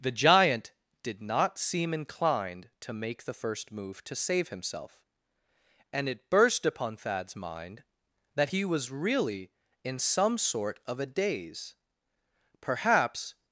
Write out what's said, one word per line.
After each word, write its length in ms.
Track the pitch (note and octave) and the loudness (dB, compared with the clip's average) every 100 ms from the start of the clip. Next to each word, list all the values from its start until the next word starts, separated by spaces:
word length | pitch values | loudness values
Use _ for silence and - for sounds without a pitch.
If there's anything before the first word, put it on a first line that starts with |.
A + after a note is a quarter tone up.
The 100 | C3 | -2
giant 600 | A#2 D3 F#3+ F#3 A#2 - _ _ _ | 4 8 8 8 2 -4 _ _ _
did 180 | A#2+ G2+ | -8 -8
not 380 | G#2+ A#2 F3+ - | -2 2 2 0
seem 340 | - F3+ E3 | -2 -2 -2
inclined 760 | D#3+ D3 - D#3+ B2 F#2+ F2+ - _ | -4 -6 -2 0 0 -2 -10 -16 _
to 120 | - | -10
make 340 | A2 A2+ A#2+ | -6 -6 -6
the 100 | - | -10
first 360 | A#2+ A#2 A2 - | -6 -6 -6 -8
move 320 | G#2+ G2 G2 - | -8 -8 -10 -10
to 100 | C3+ | -6
save 320 | - F3+ E3+ | -2 -2 -2
himself; 560 | F#2+ - D#2+ C#2+ - _ _ _ _ _ _ _ _ _ | -6 -8 -8 -12 -18 _ _ _ _ _ _ _ _ _
and 160 | C#3 C#3 | -6 -4
it 220 | A#2+ _ | -6 _
burst 360 | - A#3+ - E3 | 6 6 4 -2
upon 300 | - A#2+ A2 | -2 -8 -6
Thad's 400 | A2+ F#2+ F#2 G#2 | -4 -4 -6 -10
mind 480 | F2 E2 F2 G#2+ _ _ _ _ _ | -10 -10 -12 -16 _ _ _ _ _
that 180 | - C#3+ | -2 0
he 140 | F#3+ | 0
was 280 | G3 D#3+ B2 | 0 0 -2
really 580 | C3+ F#3 C4+ C#3+ G2 F#2 _ _ _ | -4 0 0 0 -4 -10 _ _ _
in 140 | B2+ B2+ | -8 -2
some 400 | - - G#3 A#3 | 0 4 2 2
sort 420 | - A#2 G#2 - - | 0 0 -4 -6 -8
of 120 | B2+ | -6
a 80 | C3+ | -4
daze. 680 | D#3 G3+ A#2+ E2 - - _ _ _ _ _ _ _ _ _ | -2 -2 -2 -8 -12 -14 _ _ _ _ _ _ _ _ _
Perhaps 720 | - B2 A3 G#3 A#2+ - - - _ | -4 0 4 4 4 -4 -12 -14 _